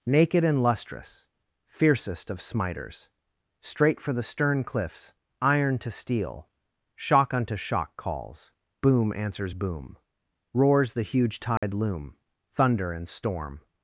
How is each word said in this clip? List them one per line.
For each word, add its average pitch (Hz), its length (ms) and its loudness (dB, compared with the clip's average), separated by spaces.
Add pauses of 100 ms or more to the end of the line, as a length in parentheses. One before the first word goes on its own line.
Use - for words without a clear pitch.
Naked 160 380 4
and 147 200 2
lustrous, - 640 -2 (400)
Fiercest 131 640 0
of 95 100 -6
smiters, 82 680 -6 (500)
Straight - 400 2
for 143 140 -4
the 120 100 -2
stern 143 400 0
cliffs, - 500 -6 (300)
Iron 139 340 2
to 117 140 -6
steel! 82 560 -4 (480)
Shock 139 400 2
unto 113 200 -2
shock 92 420 -4
calls, 65 540 -8 (300)
Boom 123 320 4
answers 101 400 -4
boom, 85 460 -6 (560)
Roars 139 400 4
the 117 100 -2
huge 120 380 0
tide 107 320 -2
loom, 95 420 -4 (340)
Thunder 104 440 2
and 82 160 -8
storm! 76 500 -6 (240)